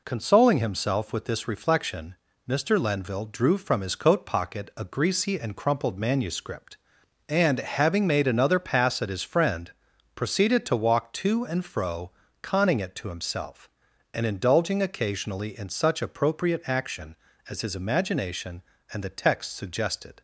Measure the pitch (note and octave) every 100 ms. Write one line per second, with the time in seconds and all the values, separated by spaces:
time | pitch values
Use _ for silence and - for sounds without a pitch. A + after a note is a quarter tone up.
0 | - A#2 - G#3 B3 D#3 A2 F#2 A2+ G2
1 | A2 A2+ - A2+ - G#2 - D#3+ - F2+
2 | D#2+ - _ _ - C3+ - G#3 A2+ G2
3 | F#2 G2 A2 - B2+ F#3+ - A2 F#2+ -
4 | D#3 G3 - G2 F2+ G#2+ G2+ - G2 -
5 | E3+ F#3 - G2 A2 G2 C#3+ C#3+ C3 F#2+
6 | A2+ C#3 G2 - - - - - _ _
7 | _ _ - D#3 E3 B2+ - - D3+ G3
8 | F#3+ D3 C#3 A#2 C#3 F3+ - C3 B2 -
9 | G2+ F#2 - E3+ D3+ E2+ F2 - _ _
10 | _ - A#2 - G#3+ B3 - A#2 A2+ A#2
11 | - - G3 A3+ A#3 E3+ F3 - F2+ E2+
12 | F2+ _ _ _ - F#3+ G3 B2 F#2 -
13 | G2 E2+ - G2 D2+ - - _ _ _
14 | _ A#2 A2+ G2 B2 D3 E3+ G3 G3 -
15 | G#2+ G2+ - F#2+ G#2+ G#2+ G2 - D#3+ -
16 | G#2+ - D3 D#3+ F3 E3+ D3+ C3 C3 -
17 | D#2+ E2 _ _ - F#2+ A2 F#2 F#2+ C#3+
18 | F#3+ E3+ F#2 F2 F#2 F2 _ _ _ G#2
19 | F#2+ - D#3+ - - - G2 G2 G#2+ -
20 | - -